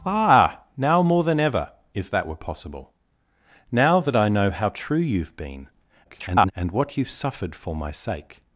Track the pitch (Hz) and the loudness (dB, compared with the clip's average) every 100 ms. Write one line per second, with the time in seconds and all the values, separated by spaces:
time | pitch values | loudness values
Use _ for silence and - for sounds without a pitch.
0 | 185 214 214 131 85 - _ - 139 175 | -2 0 6 6 6 0 _ -4 2 2
1 | 175 175 165 151 151 110 69 _ _ 98 | 4 2 2 0 0 0 -6 _ _ -8
2 | 90 98 78 78 - 82 76 71 67 _ | -2 -4 -4 -8 -10 -10 -12 -14 -18 _
3 | _ _ _ _ _ _ _ 120 143 180 | _ _ _ _ _ _ _ 2 4 4
4 | 143 123 104 104 101 92 104 - - 156 | 2 2 2 2 0 0 -4 -4 -4 -2
5 | 170 95 78 - 73 67 69 _ _ _ | 0 -2 -4 -10 -14 -14 -18 _ _ _
6 | _ - - 90 95 - 87 101 143 - | _ -16 -2 2 2 0 -4 -2 -4 -4
7 | 123 - 139 - 87 - - 80 76 73 | -6 -4 -6 -6 -10 -8 -8 -6 -8 -8
8 | - 80 - - _ | -8 -8 -10 -20 _